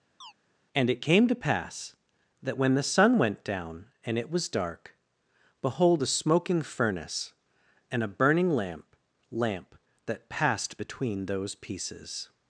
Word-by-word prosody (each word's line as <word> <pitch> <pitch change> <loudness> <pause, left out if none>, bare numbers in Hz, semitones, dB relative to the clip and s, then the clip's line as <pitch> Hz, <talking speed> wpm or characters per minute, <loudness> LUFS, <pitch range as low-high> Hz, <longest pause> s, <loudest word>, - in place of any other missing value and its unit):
And 130 -3 +3
it 125 -1 +1
came 175 - +7
to 250 - +2
pass, 235 - -3 0.5
that - - -4
when 130 0 +4
the 140 - +2
sun 190 - +6
went 105 - +1
down, 90 -2 -7 0.2
and 115 -1 -2
it 120 +6 -3
was 175 0 -1
dark, 85 - -5 0.7
behold, 170 +4 +4
a 130 - 0
smoking 170 +1 +2
furnace, 105 - -3 0.6
and 125 -3 -1
a 110 - -2
burning 150 - +4
lamp 90 - -2 0.5
lamp 110 -6 -4 0.3
that - - -7
passed - - 0
between 100 -7 -5
those 100 0 -4
pieces." - - -8
125 Hz, 140 wpm, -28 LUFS, 100-165 Hz, 0.7 s, came